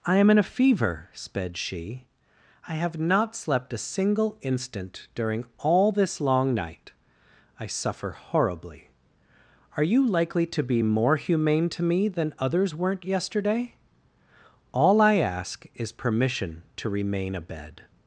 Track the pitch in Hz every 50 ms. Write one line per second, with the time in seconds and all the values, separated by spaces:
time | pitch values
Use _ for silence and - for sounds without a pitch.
0 | _ - 185 196 202 208 214 214 196 - - - 254 269 240 143 120 92 82 76
1 | 82 _ _ - - - _ 101 92 90 85 - - - 92 87 82 95 127 131
2 | - _ _ _ _ _ _ _ _ _ _ _ - - 160 156 170 170 156 156
3 | 160 170 185 202 226 220 - - - - 139 127 127 _ 123 107 - - - -
4 | 190 202 208 214 220 214 220 _ - 131 131 123 127 - - 101 92 90 - -
5 | - _ _ - 113 110 110 113 120 - _ _ - 151 170 180 196 214 196 208
6 | 196 175 - - 147 135 131 127 131 135 127 104 87 80 78 _ _ - _ _
7 | _ _ _ _ _ _ _ _ _ _ _ - 113 98 - - - 113 101 -
8 | - 95 82 - - - - 165 131 95 90 80 - 85 76 71 - _ _ _
9 | _ _ _ _ _ _ _ _ _ _ _ _ _ _ - - 151 170 220 262
10 | 269 240 190 170 170 165 - 170 170 165 - - 135 123 127 113 113 110 107 110
11 | 113 131 156 147 - - 170 156 156 156 151 160 170 170 - - 175 170 170 180
12 | 202 214 175 170 156 156 - - 135 131 131 180 196 185 151 160 180 185 196 190
13 | - 185 190 185 - - - 214 190 208 214 233 247 240 _ _ _ _ _ _
14 | _ _ _ _ _ _ _ - - - _ _ _ _ - 127 143 175 208 214
15 | 214 214 214 190 131 95 90 90 90 - - - - - _ - 120 107 - -
16 | - 123 110 113 127 127 123 - 98 85 80 82 - _ _ - - 113 98 101
17 | 101 101 101 98 95 95 95 90 85 - 85 78 76 78 76 - - _ _ _
18 | _